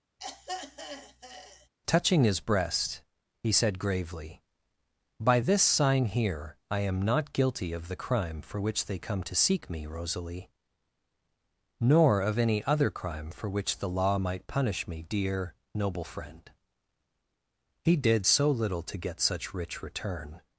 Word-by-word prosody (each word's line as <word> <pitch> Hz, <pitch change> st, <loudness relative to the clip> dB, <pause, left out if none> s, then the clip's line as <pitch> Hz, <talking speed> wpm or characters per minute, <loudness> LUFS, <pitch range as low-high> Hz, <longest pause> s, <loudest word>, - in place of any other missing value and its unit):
Touching 165 Hz, -3 st, +4 dB
his 100 Hz, -6 st, +3 dB
breast, -, -, 0 dB, 0.4 s
he 110 Hz, -, 0 dB
said 105 Hz, -3 st, +4 dB
gravely: 90 Hz, -5 st, -5 dB, 0.8 s
"By 125 Hz, +2 st, +5 dB
this 195 Hz, -, +3 dB
sign 135 Hz, -6 st, +5 dB
here, 90 Hz, -, -3 dB
I 100 Hz, -, -1 dB
am 95 Hz, -1 st, -1 dB
not 125 Hz, +8 st, 0 dB
guilty 130 Hz, -10 st, 0 dB
of 85 Hz, +1 st, -8 dB
the 90 Hz, -, -7 dB
crime 85 Hz, -11 st, -2 dB
for 105 Hz, -, -9 dB
which 105 Hz, +2 st, -1 dB
they 100 Hz, -, -4 dB
come 95 Hz, +1 st, -5 dB
to 90 Hz, -, -9 dB
seek 190 Hz, -, +4 dB
me, 80 Hz, -3 st, -7 dB
Rosalie. 85 Hz, +2 st, -6 dB, 1.3 s
Nor 135 Hz, -5 st, +5 dB
of 105 Hz, +3 st, -1 dB
any 110 Hz, -3 st, +1 dB
other 145 Hz, 0 st, +3 dB
crime 80 Hz, -3 st, -8 dB
for 100 Hz, +3 st, -7 dB
which 100 Hz, 0 st, -2 dB
the 100 Hz, -, -3 dB
law 95 Hz, +2 st, +1 dB
might 95 Hz, -1 st, -3 dB
punish 125 Hz, -9 st, -2 dB
me 80 Hz, -2 st, -8 dB
dear, 95 Hz, -1 st, -3 dB, 0.2 s
noble 95 Hz, -5 st, -3 dB
friend." -, -, -13 dB, 1.3 s
He 170 Hz, +1 st, +4 dB
did 115 Hz, -7 st, +2 dB
so 145 Hz, +8 st, +6 dB
little 110 Hz, -10 st, -1 dB
to 95 Hz, +4 st, -8 dB
get 85 Hz, -, -6 dB
such -, -, +1 dB
rich 85 Hz, -2 st, -7 dB
return. 85 Hz, -6 st, -8 dB
100 Hz, 145 wpm, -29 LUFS, 90-120 Hz, 1.3 s, so